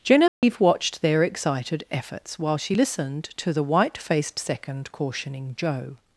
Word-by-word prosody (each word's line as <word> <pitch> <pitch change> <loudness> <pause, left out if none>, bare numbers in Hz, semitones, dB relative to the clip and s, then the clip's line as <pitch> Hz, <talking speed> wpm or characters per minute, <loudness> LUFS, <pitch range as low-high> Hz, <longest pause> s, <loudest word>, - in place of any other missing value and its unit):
Genevieve 260 -3 +5
watched 175 -4 +3
their 160 0 +5
excited 150 -3 -2
efforts, 145 +5 -7
while 155 -1 0
she 195 +6 -2
listened 160 - 0
to 170 - -2
the 150 -1 0
white 170 +8 +3
faced 150 -3 -1
second 135 0 -6
cautioning 135 -2 -6
Joe. 140 -5 -4
155 Hz, 145 wpm, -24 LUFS, 140-175 Hz, -, Genevieve